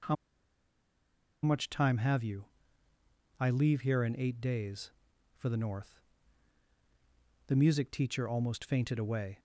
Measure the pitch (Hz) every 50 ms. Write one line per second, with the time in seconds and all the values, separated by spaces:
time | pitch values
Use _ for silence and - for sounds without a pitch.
0 | - - 151 - _ _ _ _ _ _ _ _ _ _ _ _ _ _ _ _
1 | _ _ _ _ _ _ _ _ - 151 151 139 - - - - 143 135 123 110
2 | 113 139 139 131 113 110 101 98 104 - _ _ _ _ _ _ _ _ _ _
3 | _ _ _ _ _ _ _ _ 131 127 123 127 147 151 147 131 127 131 135 127
4 | 120 113 117 131 127 127 123 120 117 127 123 117 104 101 98 - - - _ _
5 | _ _ _ _ _ _ _ _ - 123 117 113 113 107 98 98 104 - - -
6 | _ _ _ _ _ _ _ _ _ _ _ _ _ _ _ _ _ _ _ _
7 | _ _ _ _ _ _ _ _ _ - 139 135 143 165 156 147 131 - - -
8 | 139 123 - - 123 110 120 120 120 120 113 - - - 139 131 120 - 127 113
9 | 107 104 113 110 101 95 95 -